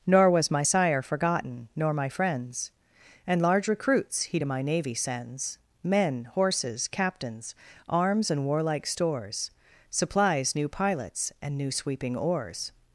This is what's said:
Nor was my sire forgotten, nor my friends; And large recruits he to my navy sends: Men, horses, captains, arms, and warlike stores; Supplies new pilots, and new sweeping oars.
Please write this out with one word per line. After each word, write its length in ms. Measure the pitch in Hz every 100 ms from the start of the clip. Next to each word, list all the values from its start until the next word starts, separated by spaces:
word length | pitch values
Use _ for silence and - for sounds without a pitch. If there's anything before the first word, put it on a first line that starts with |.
| -
Nor 240 | 190 190
was 200 | 175 151
my 120 | 147
sire 420 | 147 190 180 139
forgotten, 640 | - 143 170 170 131 120 117
nor 180 | - 156
my 140 | 151 135
friends; 640 | - 185 135 123 123 - _ _ _ - - -
And 140 | 180
large 260 | 170 196 196
recruits 560 | 214 - 269 - -
he 160 | - 165
to 80 |
my 160 | 139 131
navy 320 | 135 165 143
sends: 640 | 117 - 120 120 131 - - _ _
Men, 460 | 175 196 180 123 117
horses, 560 | - 190 185 127 117 -
captains, 640 | - 185 - 127 113 - - - - -
arms, 420 | 175 185 208 214
and 140 | 143
warlike 420 | 139 151 160 151 -
stores; 680 | - 170 135 101 - - _ _ - _
Supplies 640 | - 165 196 202 147 131
new 140 | 151 147
pilots, 640 | - 196 165 101 - - -
and 140 | 143 139
new 160 | 139
sweeping 460 | - - 135 127 123
oars. 560 | 160 170 104 85 - _ _